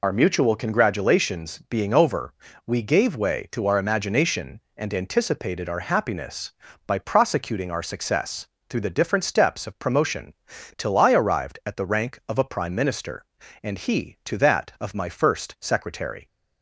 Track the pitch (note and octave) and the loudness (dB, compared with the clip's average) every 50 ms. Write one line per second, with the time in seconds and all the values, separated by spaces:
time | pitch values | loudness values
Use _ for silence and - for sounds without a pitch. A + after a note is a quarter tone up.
0 | - G2 F#2+ G#2+ C#3+ F#3+ - - C#3 A#2 A2 - - A2 G#2 A#2 A#2 G#2+ G2 G#2 | 0 0 4 4 4 4 4 4 2 2 2 0 -2 0 4 6 6 6 4 2
1 | F#2+ A2+ D#3 - - - G2 E2+ D#2+ D#2 - - - _ B2+ A2+ G#2 G2 A2+ D3 | 2 4 4 4 2 -2 -4 -6 -8 -10 -14 -16 -8 _ -2 -2 0 4 6 6
2 | E3+ C3+ G#2 D#2 B1 - _ _ - - - - _ - A#2+ A#2+ A2 G#2 C#3+ F#3 | 6 4 2 -4 -6 -8 _ _ -20 -20 -20 -18 _ -2 -2 -2 0 2 4 4
3 | B3 A#3+ D#3 A2+ G#2 F#2 D2+ A#1 - - - A#2+ G2+ G2+ G2+ G2+ G2 G#2 A2 G#2+ | 4 2 0 0 0 0 0 -2 -6 -8 -6 -2 0 2 2 2 2 0 0 0
4 | G2+ G2+ G2+ C3 E3+ E3+ - G2+ D2+ C2 C2+ - _ _ _ - A2 G#2 G2+ F#2 | -2 0 0 0 0 0 -2 -6 -8 -10 -14 -18 _ _ _ -10 -6 -4 -4 -4
5 | F#2 F#2+ - A#3 A3+ - D#3+ - - G#2 F2+ E2 F2+ F2 F2 F2 - - F3 G#3 | -4 0 0 -2 0 0 -4 -4 -4 -6 -6 -4 -6 -6 -6 -6 -4 -2 -2 -2
6 | - - G2+ E2 C#2+ - - - - - _ _ - - - _ _ - G2+ F#2+ | -2 -2 -6 -6 -8 -10 -12 -12 -14 -14 _ _ -20 -20 -20 _ _ -4 -4 -4
7 | _ - - G3+ A#3 - - D3+ - - A#2 F#2 F#2 F2+ E2+ E2+ E2+ - - - | _ 4 4 4 4 6 0 -4 -2 -2 -4 -4 -4 -4 -4 -6 -6 -6 -10 -8
8 | - - G#2 D2+ - - - - - _ _ _ _ _ - A#2+ G2 G2 F2 C#3 | -4 -2 -2 -2 -2 -6 -10 -12 -14 _ _ _ _ _ -6 -4 -4 -2 0 0
9 | E3+ - - F#3+ - - - - F3 F2+ - - - - - _ - C3 B2 C#3+ | 2 2 2 0 0 0 4 4 4 4 2 -4 -12 -12 -14 _ -2 0 2 2
10 | D#3 - - D2 - - - _ _ _ - - - - - - - A2 G2 G2+ | 0 0 -4 -8 -10 -14 -20 _ _ _ -20 -20 -18 -18 -14 -6 -4 0 4 4
11 | E3+ B3 B3+ F3 A2+ G2 E2+ C#2+ C2+ - - - _ - G2+ - G2 F2 G#2 G#2+ | 6 6 6 4 4 2 0 0 -2 -6 -12 -10 _ -10 -6 -6 -2 0 0 0
12 | A2 C3 - - _ - A2 B2 C3 - - G2+ F2 F2 F2+ G#2 C3+ D3 - - | 0 -4 -8 -12 _ -2 0 0 0 0 -2 -6 -4 -4 -2 -2 -2 -2 -2 -4
13 | - F2 C2+ - _ _ _ _ - - - - - G#2+ G2 F#2+ - - A#3 D3 | -10 -10 -12 -12 _ _ _ _ -20 -20 -20 -10 -8 -8 -8 -4 -2 -2 -2 -2
14 | - - - _ _ - A#2 G2 C3 D3 A2+ C#2+ - - - _ A2 G2 - G2+ | -2 -6 -16 _ _ -8 0 2 4 4 4 2 -2 -6 -10 _ -8 -6 -4 -6
15 | F2+ F2 - - D#3 C#3+ F2+ - - - - _ - - B2 G#2 - - - - | -6 -6 -2 2 2 2 2 2 -6 -14 -14 _ -4 -2 -2 -2 -2 -8 -8 -6
16 | F2+ B1+ G#1+ - - _ _ _ _ _ _ _ | -6 -6 -8 -10 -16 _ _ _ _ _ _ _